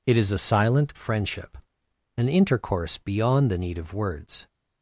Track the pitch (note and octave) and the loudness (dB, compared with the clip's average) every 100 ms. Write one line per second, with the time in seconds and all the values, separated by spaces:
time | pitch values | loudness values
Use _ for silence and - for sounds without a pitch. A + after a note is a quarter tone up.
0 | - A#2 G2 G2 - G#2 A2 C3+ D3 - | 2 2 2 2 4 4 4 2 0 -6
1 | - A2 G2 - F2 - _ _ _ _ | -4 -4 -4 -8 -14 -20 _ _ _ _
2 | _ - A#2+ F3 F#3+ B2+ - F#2 E2 - | _ -4 0 2 2 0 -2 -4 -4 -8
3 | - G2+ A2+ C3+ C3+ F2+ F2+ E2+ D#2+ G2+ | -4 -2 2 2 2 0 -4 -6 -8 -6
4 | G#2 D#2+ - - - _ _ _ | -6 -6 -12 -14 -14 _ _ _